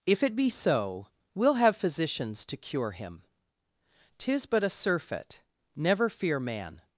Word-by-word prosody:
If 200 +7 +4
it 265 -5 +2
be 270 0 +3
so, 100 - 0 0.3
we'll 250 +5 +4
have 220 -3 +7
physicians 150 - -3
to 140 - -7
cure 120 -8 -4
him. 85 -1 -13 0.9
'Tis 265 +1 -1
but 220 -3 +2
a 200 - +3
surfeit; 180 -4 -3 0.3
never 200 +9 +3
fear, 170 -8 -1
man. 115 -6 -7
180 Hz, 145 wpm, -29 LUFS, -, 0.9 s, have